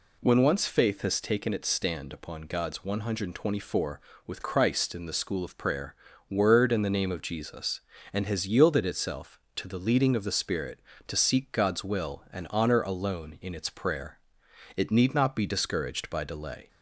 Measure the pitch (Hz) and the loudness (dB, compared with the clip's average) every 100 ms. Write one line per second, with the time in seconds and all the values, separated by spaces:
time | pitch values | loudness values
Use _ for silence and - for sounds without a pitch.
0 | _ _ 113 120 135 196 - - 113 98 | _ _ 4 6 6 4 2 4 4 2
1 | 98 - - 107 - 101 - - 90 80 | -2 -2 -2 -2 -2 -4 -2 -2 -2 -4
2 | 73 71 - 80 78 87 82 - 95 104 | -8 -12 -10 -10 -6 -4 -4 -6 -4 -4
3 | 110 110 95 - 104 101 - 101 76 76 | -2 -4 -6 -4 -4 -4 -2 -2 -2 -6
4 | - - - - - 139 113 - - 87 | -16 -18 -12 -10 -2 2 2 2 -4 -4
5 | 85 - - 98 87 - 98 71 69 _ | -4 -4 -2 -4 -4 -4 -4 -4 -6 _
6 | - - _ 98 104 117 123 113 101 98 | -20 -20 _ 2 6 8 6 2 2 2
7 | 95 85 - 82 78 69 - - _ - | 0 -2 -4 -8 -8 -8 -8 -8 _ -20
8 | - 101 95 98 95 113 160 147 90 82 | -6 -4 0 -2 2 6 6 6 0 -4
9 | - 71 - - _ - 92 92 98 123 | -4 -6 -12 -20 _ -12 -8 -4 2 4
10 | 131 120 98 - - 85 67 - - - | 4 2 0 -2 -2 -4 -4 -10 -20 -20
11 | - 101 - 131 135 - 98 90 98 101 | -4 0 2 2 0 0 0 0 -4 -2
12 | 78 71 - 92 85 107 117 120 - 92 | -4 -8 -12 -10 -4 2 4 4 2 -2
13 | 98 90 78 80 92 85 - - 92 76 | -2 -4 -8 -12 -10 -8 -8 -4 -4 -4
14 | 76 - _ _ _ - - - 95 110 | -8 -14 _ _ _ -20 -10 -4 2 4
15 | 127 147 135 - 101 98 - 87 67 - | 4 4 0 0 -2 -2 0 -2 -4 -6
16 | - 78 73 76 76 58 - _ | -6 -6 -4 -8 -8 -10 -16 _